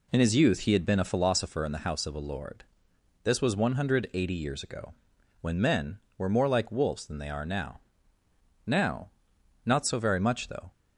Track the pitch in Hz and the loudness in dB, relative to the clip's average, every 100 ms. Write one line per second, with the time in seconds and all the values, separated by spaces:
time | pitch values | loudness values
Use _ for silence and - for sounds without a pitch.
0 | _ 127 120 117 147 90 - 101 85 101 | _ 4 6 6 4 4 2 2 4 2
1 | 90 95 90 92 - 80 78 76 90 78 | 2 2 2 2 -2 -4 -4 -4 -4 -4
2 | 80 73 73 69 - - - _ _ _ | -6 -8 -8 -8 -10 -14 -20 _ _ _
3 | _ _ - 123 131 101 117 131 143 131 | _ _ 0 2 0 2 0 0 0 0
4 | 110 92 92 87 71 69 - - - - | 0 -4 -2 -2 -4 -8 -10 -12 -14 -18
5 | _ _ _ _ 82 85 127 123 73 98 | _ _ _ _ -4 0 2 0 -2 -12
6 | _ - 95 113 139 123 113 110 131 73 | _ -6 0 2 2 0 0 -2 -2 -2
7 | - 73 73 73 78 98 71 - _ _ | -8 -10 -6 -6 -4 -4 -6 -12 _ _
8 | _ _ _ _ _ _ - 165 139 65 | _ _ _ _ _ _ -2 0 0 -4
9 | - _ _ _ _ _ - 139 - 123 | -12 _ _ _ _ _ 0 0 0 -2
10 | 110 92 107 123 - - 85 _ _ | 0 2 0 -2 -8 -12 -14 _ _